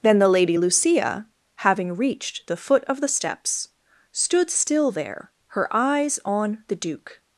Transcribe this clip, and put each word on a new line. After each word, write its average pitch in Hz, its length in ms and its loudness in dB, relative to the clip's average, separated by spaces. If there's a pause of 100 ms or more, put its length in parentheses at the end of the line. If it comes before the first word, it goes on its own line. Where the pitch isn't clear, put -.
Then 214 180 6
the 196 100 6
Lady 180 280 4
Lucia, 190 720 0 (280)
having 185 400 0
reached - 520 -4
the 170 100 -4
foot - 280 0
of 269 160 -4
the 285 60 -2
steps, - 640 -6 (420)
stood 349 380 0
still 302 420 0
there, 151 400 -8 (160)
her - 240 -2
eyes 285 520 0
on 208 440 -4
the 202 80 -2
Duke. - 460 -10 (160)